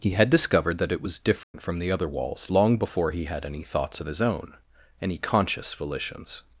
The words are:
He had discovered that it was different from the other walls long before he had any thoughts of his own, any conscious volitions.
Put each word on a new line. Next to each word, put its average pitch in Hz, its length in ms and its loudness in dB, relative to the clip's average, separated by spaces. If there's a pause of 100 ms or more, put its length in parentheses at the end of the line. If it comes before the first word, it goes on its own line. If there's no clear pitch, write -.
He 101 100 2
had 110 200 4
discovered 85 480 4
that 90 120 0
it 87 80 0
was - 200 -6
different - 420 -2
from 87 160 -4
the 87 140 -2
other 92 160 0
walls 69 420 -4
long 104 280 6
before 90 340 0
he 82 140 -4
had 76 200 -6
any 73 160 -8
thoughts - 400 -4
of 78 60 -6
his 76 120 -6
own, 113 360 -2 (440)
any 92 200 -4
conscious - 560 0
volitions. - 680 -8 (180)